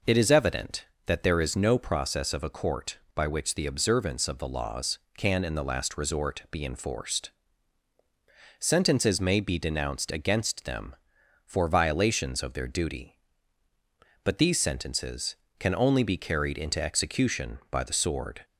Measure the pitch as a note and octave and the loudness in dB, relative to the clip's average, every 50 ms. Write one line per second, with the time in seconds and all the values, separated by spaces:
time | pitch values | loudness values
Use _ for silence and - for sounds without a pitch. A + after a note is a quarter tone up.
0 | _ - A2+ A#2 A2+ G2+ C#3+ D3+ A#2 F2 - - - - - - - _ _ _ | _ 4 4 6 6 8 6 6 6 4 0 -2 -6 -6 -10 -10 -12 _ _ _
1 | _ - F2 D#2+ - F2+ F2 E2+ D#2+ D2+ - G2 G2 A2 B2 B2 - - F2 C#2+ | _ -2 -2 2 4 4 4 4 2 2 2 2 4 4 4 2 2 -2 -2 -2
2 | C2+ - - C#2+ C#2 - - D2 - D2+ - - - F2 C#2 A#1+ - - - - | -2 -2 -2 -4 -2 -2 -4 -4 -4 -6 -6 -2 -2 -2 -2 -2 -6 -10 -12 -12
3 | _ _ _ - D2+ D2+ D2 D#2 - - - - D2+ C#2+ C2+ - - G#2 A2+ B2+ | _ _ _ -2 0 0 0 -2 -2 -2 -4 -4 -4 -4 -4 -2 0 2 2 2
4 | G#2 D#2+ B1+ A#1+ - - C#2 C2 C#2+ C2 C2 B1 A1+ A1 A1+ B1 - - - - | 2 -2 -2 -2 -4 -4 -4 -6 -6 -6 -4 -4 -4 -4 -6 -4 -4 -4 -4 -6
5 | _ _ _ - - G2+ F#2+ F#2 F#2 E2 D#2 D2+ C#2 C2+ B1+ C2 - - - - | _ _ _ -2 0 2 2 2 0 0 -2 -2 -2 -2 -2 -2 -4 -4 -4 -4
6 | D2+ - E2 D2 D2 C#2+ - - - _ - D#2+ D2 C2+ B1+ - - D2 B1 A1+ | -4 -2 -2 -2 -2 -2 -4 -8 -14 _ -8 -6 -6 -6 -8 -6 -6 -8 -6 -6
7 | - - - - - - _ _ _ _ _ _ _ _ _ _ _ _ _ _ | -6 -4 -6 -6 -6 -8 _ _ _ _ _ _ _ _ _ _ _ _ _ _
8 | _ _ _ _ _ _ _ _ - - _ _ - - D#3 F3 F#3 F3+ D3 A#2+ | _ _ _ _ _ _ _ _ -20 -20 _ _ 0 2 2 4 4 4 2 4
9 | - A2+ F#2 E2 F#2 F#2 G2 G#2+ G2 G2 F2+ E2 E2 D#2+ D#2 D#2 D2 C#2+ C#2 - | 4 2 2 4 2 4 2 2 2 0 -2 0 0 -2 0 0 -2 -2 -2 -4
10 | - - - D#2+ - F#2+ G2+ A2+ A2+ - - - _ - B1 A1 G1+ - - _ | -6 -6 -6 -4 0 2 2 2 0 -2 -6 -6 _ -8 -8 -6 -8 -10 -16 _
11 | _ _ _ _ _ _ _ _ _ _ - F#2+ F2 D#2+ E2+ F2 E2 D#2+ D2+ E2 | _ _ _ _ _ _ _ _ _ _ 0 0 2 4 6 4 6 4 4 2
12 | G2+ A2+ A2 - - C2+ C2 - - C2 C2 C2+ B1+ B1+ - F2+ E2+ D#2 - B1 | 2 2 2 0 -2 -4 -4 -4 -6 -6 -6 -6 -6 -4 -2 -2 -2 -2 -4 -8
13 | - - _ _ _ _ _ _ _ _ _ _ _ _ _ _ _ _ _ _ | -12 -14 _ _ _ _ _ _ _ _ _ _ _ _ _ _ _ _ _ _
14 | _ _ _ _ _ G2+ - - D3+ F3 E3+ - - - C2+ B1+ - C2+ B1 - | _ _ _ _ _ -4 2 2 2 4 4 2 0 0 -2 -2 -6 -4 -4 -4
15 | - B1 B1 B1 - - - _ _ _ _ _ - F#2+ F#2 E2 A#2+ C3+ C#3 C3 | -4 -4 -8 -6 -8 -8 -10 _ _ _ _ _ -2 0 2 4 4 4 4 4
16 | A#2+ F#2 F#2 - - - E2 D2+ D2 D2 C#2+ - D#2 D2 - E2 D#2 D2+ - - | 2 2 0 -2 0 -2 0 0 0 0 -2 -4 -4 -4 -2 -2 -2 -2 -2 -2
17 | - D#2 - - A#2 A#2 - - C2+ A#1 A1+ - _ _ - C2 B1+ - - - | -4 -2 0 0 0 0 0 -4 -6 -8 -10 -14 _ _ -4 -4 -4 -2 -2 -2
18 | - F2+ D2 C2 B1+ - - - - _ _ | 0 0 -2 -2 -6 -8 -12 -14 -20 _ _